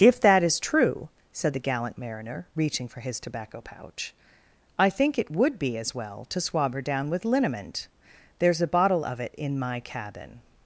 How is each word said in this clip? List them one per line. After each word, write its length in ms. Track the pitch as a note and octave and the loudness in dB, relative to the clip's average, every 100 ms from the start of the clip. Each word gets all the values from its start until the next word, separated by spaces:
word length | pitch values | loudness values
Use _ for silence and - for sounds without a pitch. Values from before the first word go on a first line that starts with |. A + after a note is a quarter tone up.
"If 180 | A3 B3 | 8 8
that 200 | G#3+ F#3+ | 6 6
is 180 | E3+ - | 4 0
true," 520 | - D#4 G3+ - D#3 _ _ | 0 2 2 0 -12 _ _
said 220 | - D#3 | -4 -2
the 60 | C#3 | -2
gallant 360 | C3+ B2 A#2 | -2 -2 -4
mariner, 540 | - A#2+ A2 A2 C#3+ F3+ | -8 -10 -10 -10 -10 -8
reaching 320 | D#3 D#3 - B2 | -2 -2 -2 -8
for 140 | - | -8
his 180 | B2 A#2+ | -8 -8
tobacco 420 | - A#2 G#2+ A2+ | -8 -8 -10 -14
pouch, 540 | - - - - - _ _ _ _ _ _ - | -16 -16 -16 -12 -12 _ _ _ _ _ _ 2
"I 100 | F#3+ | 2
think 300 | - D4 C#4+ | 4 2 2
it 100 | - | -2
would 300 | D#3 C#4+ A3+ | 2 2 2
be 180 | C3+ A2+ | -4 -2
as 160 | A2+ | -6
well 320 | B2+ G#2+ G2+ A#2+ | -6 -8 -10 -8
to 120 | F3+ | -6
swab 320 | - E3 C#3 | -2 -2 -2
her 80 | C3+ | -2
down 300 | C3+ C3+ D3 | -4 -2 -2
with 120 | F3 | -2
liniment. 640 | A3 C4 A3 G#2+ F#2 - - _ _ - - _ | 0 0 0 -2 -8 -12 -12 _ _ -20 -20 _
There's 240 | F3 E3 | 2 2
a 100 | E3+ | 2
bottle 320 | F3 F#3+ F3+ | 4 4 2
of 140 | C#3+ B2 | -2 -6
it 160 | A#2+ | -8
in 240 | - D3 C#3 | -6 -4 -2
my 200 | B2+ B2 | -2 -6
cabin. 640 | - B2+ G#2 F#2 C#2+ A#2 _ _ | -8 -10 -10 -12 -16 -18 _ _